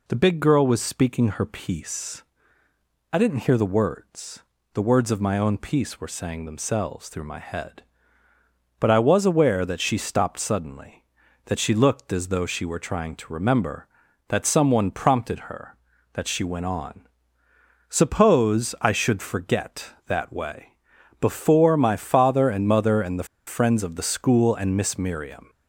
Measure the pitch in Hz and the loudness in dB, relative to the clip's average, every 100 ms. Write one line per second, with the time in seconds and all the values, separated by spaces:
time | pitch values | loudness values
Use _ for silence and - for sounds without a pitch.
0 | _ 151 185 165 151 147 135 117 - - | _ 2 2 4 4 6 6 2 -2 0
1 | 127 - 117 - 98 - - 82 - - | 2 4 0 0 -6 -6 -6 -6 -6 -10
2 | - - _ _ _ _ _ _ _ _ | -10 -14 _ _ _ _ _ _ _ _
3 | _ 170 233 135 - 123 101 104 98 69 | _ 0 0 0 0 2 2 2 0 -4
4 | _ - - - _ _ _ - 107 127 | _ -18 -18 -18 _ _ _ -4 2 2
5 | 113 104 98 101 107 104 - 147 104 - | 2 0 0 2 0 -2 -2 -4 -4 -8
6 | 80 - 87 82 80 78 - 113 90 - | -12 -8 -8 -8 -10 -10 -4 -4 -4 -8
7 | - - 76 76 - 87 - - _ _ | -14 -12 -12 -12 -10 -10 -10 -18 _ _
8 | _ _ _ _ _ _ _ _ 113 110 | _ _ _ _ _ _ _ _ 2 4
9 | 120 190 196 160 143 92 90 87 - 107 | 4 4 4 4 2 2 -2 -4 -2 -4
10 | - 104 92 - - 104 76 67 - _ | -2 -2 -2 -4 -4 -4 -4 -14 -20 _
11 | _ _ _ _ - 120 - 110 139 127 | _ _ _ _ -6 -4 0 4 4 2
12 | - 92 90 92 87 - 87 85 - 90 | -4 -6 -2 -4 -2 -6 -6 -8 -6 -6
13 | 80 76 - 80 101 131 82 67 - _ | -6 -10 -12 -4 0 0 0 -8 -16 _
14 | _ _ _ 101 - 165 143 117 98 - | _ _ _ -4 0 2 4 2 0 0
15 | - 131 113 - - - - _ _ _ | 2 2 -2 -10 -10 -14 -16 _ _ _
16 | _ - - - 90 87 90 90 69 - | _ -10 -6 -4 -4 -4 -4 -6 -8 -16
17 | _ _ _ _ _ _ _ _ _ - | _ _ _ _ _ _ _ _ _ 0
18 | 165 - 220 151 110 110 120 - 117 104 | 0 4 6 6 4 0 -2 -2 -2 0
19 | - 101 - 95 87 113 - - - _ | 0 -2 -4 -8 -2 -4 -4 -14 -16 _
20 | _ 87 - 85 76 - - _ _ _ | _ -6 -4 -8 -8 -10 -20 _ _ _
21 | _ _ 110 - - 156 160 160 117 101 | _ _ -4 0 2 4 6 4 2 0
22 | - 131 131 131 135 98 101 107 107 104 | 0 4 4 4 0 0 2 2 2 0
23 | 87 90 - _ - - 120 113 92 85 | -2 -6 -8 _ -14 0 2 2 -2 -6
24 | - - 131 120 117 104 98 95 98 - | -6 -2 2 4 4 0 0 0 -2 -4
25 | 92 82 71 67 - _ | -6 -6 -10 -16 -20 _